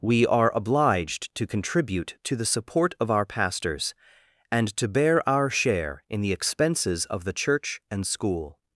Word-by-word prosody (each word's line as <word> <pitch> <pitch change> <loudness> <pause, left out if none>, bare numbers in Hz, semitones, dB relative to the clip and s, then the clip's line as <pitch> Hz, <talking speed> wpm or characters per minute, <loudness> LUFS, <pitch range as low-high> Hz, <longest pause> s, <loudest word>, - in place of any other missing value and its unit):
We 115 +3 +4
are 115 -1 +4
obliged 115 - +1
to - - -2
contribute 100 - -2
to 135 - -2
the 115 -2 -4
support 165 - +1
of 115 0 0
our 105 -1 +3
pastors, - - -2 0.6
and 110 -3 +1
to 120 - +1
bear 155 +9 +3
our 140 0 +3
share 75 - 0
in 110 -2 -4
the 100 -1 0
expenses 95 - +1
of 100 -5 -7
the 95 0 -4
church 145 +7 -1
and 100 -2 -4
school. 85 -5 -3
110 Hz, 165 wpm, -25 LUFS, 95-135 Hz, 0.6 s, We